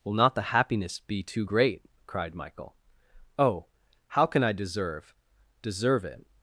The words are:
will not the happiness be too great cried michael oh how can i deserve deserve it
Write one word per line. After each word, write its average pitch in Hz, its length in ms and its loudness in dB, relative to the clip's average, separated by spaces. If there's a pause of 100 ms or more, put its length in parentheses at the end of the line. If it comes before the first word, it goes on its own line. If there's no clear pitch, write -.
will 104 120 -4
not 120 180 4
the - 160 -4
happiness 117 480 0
be 104 240 -6
too 107 240 -6
great 107 400 2 (240)
cried 87 260 -6
michael - 440 -14 (640)
oh 120 280 2 (440)
how 151 160 4
can 143 180 2
i 113 80 2
deserve 90 600 -6 (480)
deserve 110 440 0
it 67 200 -12 (180)